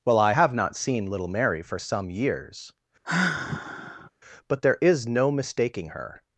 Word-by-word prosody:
"Well, 120 -2 +4
I 105 -1 +6
have 105 - +5
not 120 - -1
seen 115 -7 -2
little 95 -3 -5
Mary 90 - 0
for - - -8
some 95 -2 -5
years, 115 +10 -5 1.7
but - - -2
there - - +4
is 170 -8 +4
no 125 +4 +2
mistaking 120 - -3
her. - - -12
115 Hz, 150 wpm, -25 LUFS, 100-130 Hz, 1.7 s, I